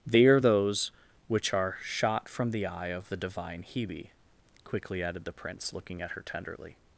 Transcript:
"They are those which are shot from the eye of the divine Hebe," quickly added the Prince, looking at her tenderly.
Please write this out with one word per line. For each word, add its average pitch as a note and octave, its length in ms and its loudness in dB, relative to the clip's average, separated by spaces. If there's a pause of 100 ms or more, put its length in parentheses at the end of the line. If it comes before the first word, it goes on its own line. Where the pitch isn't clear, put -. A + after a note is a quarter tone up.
"They A#2 200 8
are C3+ 140 8
those G#2 540 4 (360)
which - 260 0
are F#2+ 300 0
shot - 440 0
from A#2+ 240 -2
the G#2+ 140 -2
eye F2 220 -6
of F2+ 220 -6
the G2 80 -4
divine F2 460 -6
Hebe," F#2 460 -6 (540)
quickly F#2 400 -4
added F2 220 -6
the E2 60 -6
Prince, - 420 -10
looking F2+ 280 -10
at E2+ 100 -8
her - 100 -10
tenderly. - 580 -12 (180)